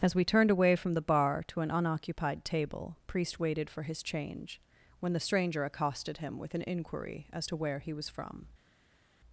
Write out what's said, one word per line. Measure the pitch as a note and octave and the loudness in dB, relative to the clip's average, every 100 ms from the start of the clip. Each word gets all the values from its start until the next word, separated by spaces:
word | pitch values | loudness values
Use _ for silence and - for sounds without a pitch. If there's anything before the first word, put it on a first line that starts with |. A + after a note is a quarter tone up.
As | F#3 | 4
we | F3+ | 4
turned | F3 A3 A3 | 6 6 8
away | F#3 F3+ | 8 6
from | F3+ F#3 | 6 2
the | E3 D#3 | 0 4
bar | D3+ C#3 D3+ - | 4 4 0 -4
to | - | -4
an | D#3 | 0
unoccupied | E3+ E3+ D#3+ - - D3 C#3+ | 2 2 0 -4 -4 -4 -4
table, | - D#3+ D3+ - - E3 | -2 -2 -2 -6 -10 -12
Priest | - F#3 F3 - | -4 -2 -2 -2
waited | E3 D#3 D3+ | -2 0 -4
for | - | -6
his | D3+ D#3+ | -6 -6
change, | - D#3+ C#3+ - - - _ _ _ - | -4 -4 -4 -8 -12 -16 _ _ _ -6
when | F3+ | -2
the | E3+ | 0
stranger | - G3 F3 D#3 | 2 2 2 0
accosted | C#3+ - D3 C3+ - D3 | -4 0 0 0 -8 -8
him | D3 B2+ | -8 -8
with | D3+ | -6
an | - | -6
inquiry | - F3 D#3+ D3+ - - - | -4 -4 -4 -6 -8 -10 -10
as | E3+ D#3+ | -8 -6
to | D#3+ | -2
where | D#3 C#3+ | -2 -2
he | D#3+ | -6
was | D3+ D#3 | -8 -8
from. | - - - - - _ _ _ _ _ _ - | -10 -10 -12 -16 -20 _ _ _ _ _ _ -20